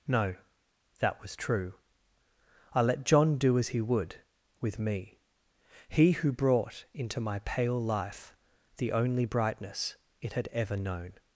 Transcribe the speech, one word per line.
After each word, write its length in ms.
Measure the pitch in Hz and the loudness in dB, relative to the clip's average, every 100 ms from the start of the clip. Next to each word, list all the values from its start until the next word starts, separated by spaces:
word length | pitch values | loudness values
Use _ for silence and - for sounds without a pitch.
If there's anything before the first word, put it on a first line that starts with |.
| - | 0
No 280 | 123 98 90 _ _ _ _ _ _ | 0 0 -4 _ _ _ _ _ _
that 200 | 110 - | -2 -2
was 140 | 101 | -14
true. 380 | - - 110 90 - _ _ _ _ _ _ _ _ _ | -10 -2 -2 -2 -12 _ _ _ _ _ _ _ _ _
I 80 | 131 | 2
let 220 | 117 127 | 2 2
John 340 | 127 151 156 139 | 4 6 6 4
do 200 | 131 123 | 4 4
as 120 | 117 | 0
he 120 | 120 | -2
would 360 | 110 117 82 - _ _ _ _ | 0 0 -2 -10 _ _ _ _
with 180 | 113 110 | -6 -2
me 380 | 107 101 90 _ _ _ _ _ _ - - | -4 -4 -8 _ _ _ _ _ _ -20 -4
he 220 | - 170 | 4 4
who 200 | 175 147 | 4 0
brought 540 | 127 135 123 - - - | 2 4 4 0 -12 -16
into 260 | - 117 - | -10 -6 -4
my 200 | 110 101 | -4 -4
pale 420 | - - 120 123 | -4 -2 0 0
life 540 | 113 107 95 - - _ _ _ _ - | 0 -2 -2 -10 -18 _ _ _ _ -6
the 160 | 117 | -2
only 320 | 113 123 123 | 0 2 0
brightness 720 | 120 123 110 - 104 - - - _ _ | 0 0 0 -2 -10 -8 -8 -10 _ _
it 120 | 110 | -6
had 140 | - - | -4 -4
ever 240 | 117 107 101 | -4 -2 -4
known. 360 | 95 90 87 - _ | -4 -6 -8 -16 _